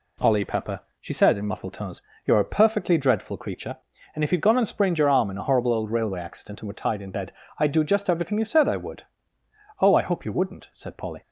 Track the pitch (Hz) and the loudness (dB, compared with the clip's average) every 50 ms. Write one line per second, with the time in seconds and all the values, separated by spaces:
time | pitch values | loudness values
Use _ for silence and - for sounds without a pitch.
0 | _ _ _ - - 120 107 104 98 - - 98 - - 98 95 _ _ _ _ | _ _ _ 0 2 2 2 2 0 -2 -4 -4 -4 -4 -8 -8 _ _ _ _
1 | - - 147 - 202 175 113 101 104 104 101 - - 92 - - 107 95 90 - | -8 -8 0 4 4 4 4 2 -2 -4 -4 -4 -6 -10 -8 -6 -8 -8 -8 -10
2 | _ _ _ _ _ - 120 - - - - - 214 220 - 220 - - 175 151 | _ _ _ _ _ 2 4 4 4 0 4 4 4 4 4 -2 0 0 0 2
3 | - 139 113 98 - - 101 - - 104 92 - - - - _ _ _ _ _ | 4 2 0 0 -2 -8 -10 -8 -6 -8 -8 -8 -8 -10 -10 _ _ _ _ _
4 | - _ _ 151 151 143 185 160 - 208 233 254 233 - - - 202 190 170 151 | -20 _ _ -4 0 0 0 2 4 2 4 4 0 -2 0 -2 0 0 2 2
5 | 151 143 139 131 113 202 190 98 - - 135 127 120 123 117 113 110 104 113 117 | 2 4 4 4 2 0 -4 -4 0 2 2 2 2 2 0 0 0 0 0 0
6 | 113 107 95 90 85 85 - - - - 107 - 113 101 101 - - 123 110 98 | 0 0 -2 -4 -6 -8 -10 -12 -12 -12 -10 -8 -8 -10 -10 -4 -2 -2 -2 -2
7 | 98 98 95 104 95 - _ - - - - - 156 151 139 156 151 - 202 196 | -6 -6 -4 -4 -6 -6 _ -20 -20 -20 -4 -2 -2 2 2 0 2 2 0 0
8 | - - 170 165 170 - 208 214 226 - - 320 269 131 101 92 87 82 80 - | 2 -2 -2 -2 -2 -4 -2 -2 -2 2 2 2 2 2 0 -2 -4 -6 -10 -10
9 | - _ _ _ _ _ _ _ _ _ _ _ _ _ - _ 185 202 175 123 | -16 _ _ _ _ _ _ _ _ _ _ _ _ _ -4 _ 4 4 4 4
10 | 104 - 175 - - 110 101 139 190 185 - 78 - - _ - - 92 - - | 2 0 -4 -4 -2 -4 -2 0 -2 -2 -4 -16 -16 -20 _ -12 -12 -12 -10 -8
11 | - 87 82 85 _ _ | -8 -8 -8 -10 _ _